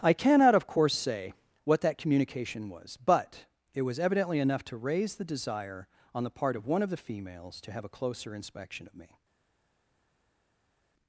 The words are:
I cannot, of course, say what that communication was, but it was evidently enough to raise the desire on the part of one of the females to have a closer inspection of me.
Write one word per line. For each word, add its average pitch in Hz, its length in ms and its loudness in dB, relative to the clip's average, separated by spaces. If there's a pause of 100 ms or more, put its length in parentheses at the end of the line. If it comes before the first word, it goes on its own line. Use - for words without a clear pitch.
I 175 100 6
cannot, 269 420 8
of 185 100 4
course, 156 300 2
say 98 380 -6 (300)
what 156 180 2
that 160 180 0
communication 127 680 -2
was, 87 360 -16
but - 400 2 (300)
it 135 80 0
was 127 160 -2
evidently 180 400 0
enough 139 260 0
to 120 120 -10
raise 165 380 -4
the - 80 -10
desire 107 640 -8 (280)
on 123 80 -2
the 120 80 -4
part 135 240 -2
of 104 100 -10
one 165 160 0
of 202 80 -2
the 180 80 -6
females 90 640 -12
to - 100 -14
have 104 140 -10
a 101 40 -12
closer 123 440 -8
inspection 98 540 -14
of - 80 -20
me. 85 240 -20 (1900)